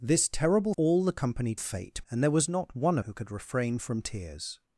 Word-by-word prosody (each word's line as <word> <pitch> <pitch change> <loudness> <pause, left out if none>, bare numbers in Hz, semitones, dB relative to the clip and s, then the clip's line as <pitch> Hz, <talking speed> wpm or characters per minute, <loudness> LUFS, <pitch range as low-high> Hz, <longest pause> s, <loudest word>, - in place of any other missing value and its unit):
This 155 +7 +5
terrible 205 +8 +2
all 165 +3 +4
the 180 - +2
company 120 -5 -3
fate, - - -7
and 120 +1 -1
there 150 - +6
was 155 0 +4
not 180 -4 -3
one 160 +5 +2
who 105 - -11
could 105 - -10
refrain 120 +3 -2
from 115 -2 -4
tears. 85 -9 -8
130 Hz, 200 wpm, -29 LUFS, 115-170 Hz, -, there